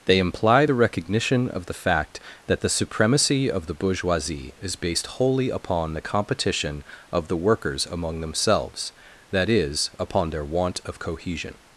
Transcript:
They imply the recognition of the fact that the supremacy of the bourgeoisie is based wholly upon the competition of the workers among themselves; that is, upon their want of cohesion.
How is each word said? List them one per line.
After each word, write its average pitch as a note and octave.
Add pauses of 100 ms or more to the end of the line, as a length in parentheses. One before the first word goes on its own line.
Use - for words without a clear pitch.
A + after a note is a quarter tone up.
They F#2+
imply A2
the D3
recognition A#2
of F2+
the -
fact - (260)
that F2
the G2
supremacy C3+
of E2
the E2+
bourgeoisie E2
is F#2+
based E2+
wholly C3
upon E2
the D2+
competition E2+ (280)
of D#2+
the F2+
workers E2
among E2
themselves; D#2+ (400)
that F#2
is, D#2
upon F2
their D#2
want F2
of -
cohesion. E2+ (200)